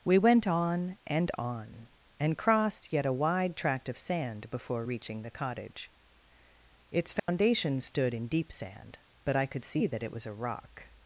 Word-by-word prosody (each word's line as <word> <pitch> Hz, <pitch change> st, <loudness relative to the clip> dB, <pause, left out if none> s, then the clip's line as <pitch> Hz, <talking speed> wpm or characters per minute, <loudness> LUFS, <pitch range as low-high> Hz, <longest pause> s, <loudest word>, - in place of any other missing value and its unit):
We 185 Hz, +1 st, +6 dB
went 230 Hz, +1 st, +7 dB
on 175 Hz, +2 st, 0 dB
and 160 Hz, +3 st, 0 dB
on, 115 Hz, -1 st, -8 dB, 0.3 s
and 155 Hz, +2 st, +1 dB
crossed 215 Hz, -2 st, +2 dB
yet 145 Hz, -3 st, +1 dB
a 135 Hz, -, +1 dB
wide 170 Hz, +6 st, 0 dB
tract 130 Hz, -3 st, -1 dB
of 125 Hz, -1 st, -4 dB
sand 125 Hz, -12 st, 0 dB
before 125 Hz, -1 st, -5 dB
reaching 115 Hz, -2 st, -6 dB
the 115 Hz, -, -11 dB
cottage. 125 Hz, -3 st, -8 dB, 1.0 s
Its 170 Hz, +1 st, 0 dB
foundation 175 Hz, -, +2 dB
stood 130 Hz, -1 st, +4 dB
in 115 Hz, 0 st, -6 dB
deep 160 Hz, +2 st, -1 dB
sand, -, -, -1 dB, 0.3 s
but 140 Hz, -, 0 dB
I 135 Hz, 0 st, +3 dB
could 135 Hz, -2 st, -5 dB
see 155 Hz, -, +2 dB
that 110 Hz, 0 st, -6 dB
it 110 Hz, -, -6 dB
was 115 Hz, -1 st, -6 dB
a 110 Hz, -, -8 dB
rock. 115 Hz, +1 st, -9 dB
135 Hz, 175 wpm, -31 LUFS, 120-175 Hz, 1.0 s, went